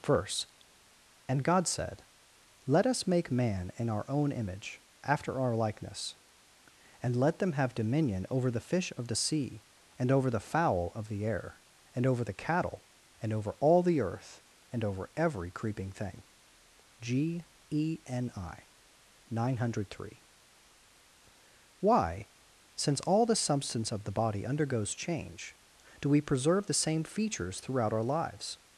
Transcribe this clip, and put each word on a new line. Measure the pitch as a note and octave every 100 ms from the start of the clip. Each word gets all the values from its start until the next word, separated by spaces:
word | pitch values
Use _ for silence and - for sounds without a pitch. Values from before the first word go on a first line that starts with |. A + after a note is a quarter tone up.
Verse: | - A#2+ G#2+ - - - - - - - - - -
"And | C3+
God | C3+ F#3 E3+
said, | - - - - - - - - - -
Let | D3+ A#3+
us | A#3+ -
make | F3 -
man | B2 A#2+ F#2+ F#2 -
in | A#2
our | G#2+ -
own | C#3 D3
image, | B2 G2+ F#2+ - - - -
after | - D3 - B2+
our | B2+
likeness; | A2+ A2 - - - - - - - - - - - - -
and | C#3 A#2+
let | C#3 -
them | F#3
have | C#3 C3
dominion | - A2 C#3+ D3 F#2+ F#2
over | C3 B2+
the | A#2
fish | - F3 F3 -
of | A#2
the | A2
sea, | - D#3 A#2 A2 - - - -
and | B2+
over | C3+ C3
the | A2+
fowl | - D3+ E3 F#2 F2
of | A#2 G#2+
the | G#2
air, | G#2+ G2+ - - - _ -
and | B2+ C3
over | B2
the | A#2
cattle, | G2 - E3+ - - - - _ -
and | A2+
over | G#2+ G#2 -
all | C#3+ F3
the | F3+ D#3
earth, | F#2+ - - - - - -
and | A#2
over | G#2+ F#2+ - -
every | E3+ A#2+ F2
creeping | - A2 G#2 F#2+
thing." | - G2+ - - - - - - - - -
G | A2+ B2+ D#3+ E3+ - - -
E | D3+ D#3 D#3+ -
N. | B2 B2 G#2
I. | E2+ - - - - - - - -
Nine | A2+ B2 A#2+
hundred | A#2 A2 G2+
three. | - - - - - - - - - - - - - - - - - - -
Why, | G3 A#3 E2+ F#2 - - - - -
since | - - C#3
all | - G3 A#3
the |
substance | A3 - C#3+ - A#2+ A2
of | G#2
the | G#2
body | G2+ A2+ G2+ A2
undergoes | D3 C#3+ A#2+ G2+
change, | - - D#3+ - E2+ - - - - - -
do | C#3+
we | D3
preserve | D3 C3+ C#3+ F#3+ G3+
the |
same | D3 - D#3+
features | D#3+ - A3 - F2+ F#2+
throughout | - C3 G#2+
our | A2
lives? | A#2 D#3 C#3+ G2+ - - -